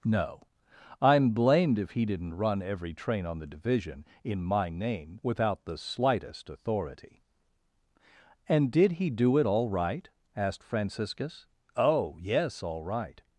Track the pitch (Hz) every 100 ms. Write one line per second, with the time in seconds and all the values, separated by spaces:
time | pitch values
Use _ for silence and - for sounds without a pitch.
0 | 113 107 78 - _ _ _ - - -
1 | 135 143 131 110 120 156 175 104 95 120
2 | 110 92 87 82 107 98 92 98 85 80
3 | - 110 85 85 78 76 113 127 87 71
4 | - _ - 101 87 101 87 85 113 101
5 | 78 98 127 117 110 95 - 80 - -
6 | 131 117 - - - 76 - 107 78 67
7 | - _ _ _ _ _ _ _ _ _
8 | _ - _ _ - 156 135 156 196 165
9 | 180 110 123 139 117 104 120 95 85 143
10 | - _ _ - 98 - - 110 101 -
11 | 104 - 143 - _ _ _ - 127 156
12 | 92 78 92 127 165 - 90 80 82 113
13 | 87 - _